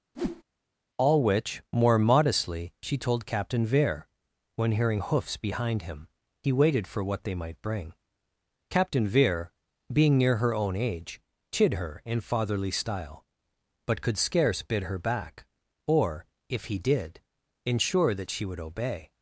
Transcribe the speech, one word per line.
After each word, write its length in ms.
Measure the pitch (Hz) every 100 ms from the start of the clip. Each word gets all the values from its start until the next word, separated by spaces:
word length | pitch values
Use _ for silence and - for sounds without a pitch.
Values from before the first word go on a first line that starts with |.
| _ - 349 - _ _ _ _ _ -
All 240 | 131 156
which, 400 | 117 98 - - _
more 260 | 117 117 113
modestly, 760 | 107 135 147 - - 85 85 _
she 180 | - 139
told 260 | 123 120
Captain 400 | - 107 101 120
Vere, 420 | 113 135 135 78 - _ _ _ _
when 180 | - 113
hearing 280 | 107 117 107
hoofs 360 | - 147 - -
behind 460 | 104 90 117 113
him, 240 | 82 76 78 _ _ _
he 100 | 139
waited 340 | 127 156 139 95
for 160 | 110
what 200 | 98 98
they 100 | 107
might 280 | 90 82 82
bring. 300 | 107 110 82 - _ _ _ _ _ _ _
Captain 380 | 180 185 135 104
Vere, 440 | 120 120 85 85 _ _ _ _
being 260 | 117 156 139
near 200 | 127 117
her 160 | 120
own 220 | 110 101
age, 440 | 92 120 85 85 - _ _ _
chid 240 | - 202
her 280 | 92 85 78
in 160 | 117 117
fatherly 500 | - 117 104 101 98
style, 540 | - - 98 73 - _ _ _ _ _ _ -
but 140 | 113
could 160 | - 104
scarce 420 | - 175 139 -
bid 220 | - 110
her 160 | 90 92
back, 480 | 110 120 78 - - _ _ _ -
or, 380 | 156 98 78 - _ _
if 180 | 123
he 120 | - 98
did, 420 | 123 139 82 - _ _ _ _
ensure 480 | - 120 - 185 156
that 180 | 98 92
she 140 | -
would 140 | 101 87
obey. 500 | 80 85 123 90 - _